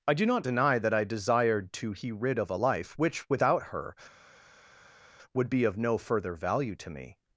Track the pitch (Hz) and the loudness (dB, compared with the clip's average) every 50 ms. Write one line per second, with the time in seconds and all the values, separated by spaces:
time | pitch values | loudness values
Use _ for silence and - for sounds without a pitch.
0 | _ - 147 147 214 226 247 233 - 127 123 120 131 143 131 120 104 110 110 107 | _ 0 2 2 2 2 0 0 0 0 2 2 4 4 2 2 2 2 2 2
1 | 107 101 113 107 98 123 117 120 120 117 110 104 95 95 - - - 110 98 - | 2 0 -4 -4 0 2 4 4 4 4 2 0 -2 -6 -10 -8 -8 -8 -6 -6
2 | - 123 110 101 117 131 131 113 104 87 95 90 113 131 113 82 87 - - - | -8 -8 -6 -2 -2 -2 0 0 -2 -2 -2 0 2 2 0 0 -4 -8 -4 -2
3 | 156 165 - - - _ 139 113 127 131 165 147 - - - 80 69 64 - - | -2 -2 -2 -6 -2 _ 0 2 4 2 2 2 -2 -6 -8 -8 -8 -8 -14 -16
4 | - - - - - - - - - - - - - - - - - - - - | -20 -20 -20 -20 -20 -20 -20 -20 -20 -20 -20 -20 -20 -20 -20 -20 -20 -20 -20 -20
5 | - - - - - _ _ 127 123 120 135 127 120 107 92 104 117 117 117 101 | -20 -20 -20 -20 -20 _ _ -2 0 2 2 2 2 2 2 0 0 0 0 0
6 | - - 120 107 85 92 87 82 92 90 104 135 143 113 92 - - 90 76 69 | 0 0 -2 0 0 -4 -6 -4 -2 0 0 0 -2 -4 -6 -10 -12 -12 -12 -12
7 | 65 62 - _ _ _ _ | -14 -16 -18 _ _ _ _